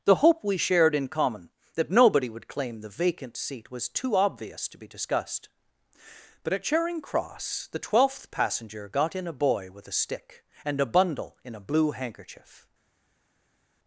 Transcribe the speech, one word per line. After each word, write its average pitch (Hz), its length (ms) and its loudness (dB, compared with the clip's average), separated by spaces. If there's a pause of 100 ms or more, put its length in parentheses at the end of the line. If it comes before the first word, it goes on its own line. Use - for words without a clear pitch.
The 196 100 8
hope 320 280 6
we 202 140 0
shared 165 380 4
in 139 140 0
common 117 420 -2 (240)
that 147 160 -2
nobody 170 360 6
would 110 200 -10
claim 117 340 -6
the 104 80 -10
vacant 151 480 -4
seat 120 320 -10
was 123 180 -6
too - 280 -2
obvious 123 540 0
to - 80 -14
be 104 100 -14
discussed. - 600 -4 (960)
But - 100 -2
at 190 100 -4
Charing 330 380 -2
Cross - 720 -6
the - 60 -8
twelfth - 540 0
passenger 107 580 -4
got 147 260 0
in 185 140 -6
a 165 60 -6
boy 113 400 0
with 98 160 -16
a - 100 -4
stick, - 460 -8 (180)
and 143 160 -2
a 143 60 4
bundle 131 580 0
in 120 100 -12
a 107 80 -10
blue 147 300 2
handkerchief. - 800 -12 (1160)